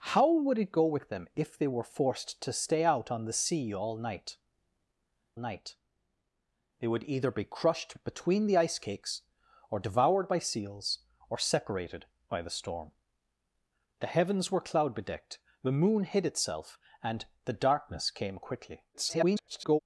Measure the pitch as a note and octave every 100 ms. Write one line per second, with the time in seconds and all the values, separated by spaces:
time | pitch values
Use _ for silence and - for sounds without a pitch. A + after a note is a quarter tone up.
0 | - G3 C#4+ E4 C#4 A3+ G3+ E3 D#3+ D3
1 | - G2 E2+ - D3+ - C#3+ A#2+ A2+ -
2 | C3 B2 - - - - - D#3+ E3 C#3
3 | - A#2 A2 A2+ - E3 A#2 G2 G#2+ A2
4 | A#2 G2 - - _ _ _ _ _ _
5 | _ _ _ A2+ A#2 F#2 - - _ _
6 | _ _ _ _ _ _ _ _ A#2 A#2
7 | B2+ C3+ B2+ G#2+ G2+ - E3 E3+ - -
8 | - - - G3 G#3+ F3+ E3 - - G2+
9 | - - _ _ _ - _ G#2+ G#2+ G#2
10 | D3 G3 F#3 F3 - A#2 G2+ G2+ - -
11 | _ _ _ A#2 - D#3 - F#2+ F2 E2+
12 | - _ _ F2+ E2+ - - E2+ D#2+ _
13 | _ _ _ _ _ _ _ _ _ _
14 | - E3 F3+ G3+ E3+ F#3 - E3 D3+ A2+
15 | G2+ D#2+ _ - _ _ B2+ C#3 F#3 G#3+
16 | F3+ G3 D#3+ - - D#2 - - _ _
17 | A2+ A2+ - _ - A2+ C3 C#3+ - -
18 | - - G2 F#2+ - - - E2 _ -
19 | - E3 E3+ G3+ _ - - D3+